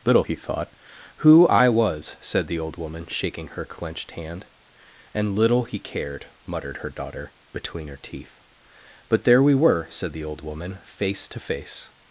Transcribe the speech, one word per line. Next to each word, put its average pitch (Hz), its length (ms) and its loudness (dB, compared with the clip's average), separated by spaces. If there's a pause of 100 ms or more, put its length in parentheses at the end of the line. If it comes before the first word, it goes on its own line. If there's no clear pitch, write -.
"Little 117 200 6
he 82 160 -4
thought - 360 -6 (440)
who 160 320 8
I 123 240 6
was!" 98 500 0
said 87 260 -2
the 82 120 -2
old 80 180 -6
woman, 82 300 -8
shaking 82 420 -6
her 82 160 -8
clenched - 460 -10
hand. 85 340 -10 (720)
"And 104 200 -2
little 117 300 2
he 104 140 -8
cared!" 71 480 -8 (180)
muttered 80 340 -8
her 76 120 -8
daughter, 69 420 -10 (200)
between - 340 -8
her 71 100 -12
teeth. - 400 -14 (720)
"But 110 160 2
there 127 180 6
we 143 120 6
were, 127 340 2
said 85 240 -4
the 78 120 -6
old 76 180 -8
woman, 85 420 -8
"face - 440 -4
to - 100 -8
face. - 500 -8 (220)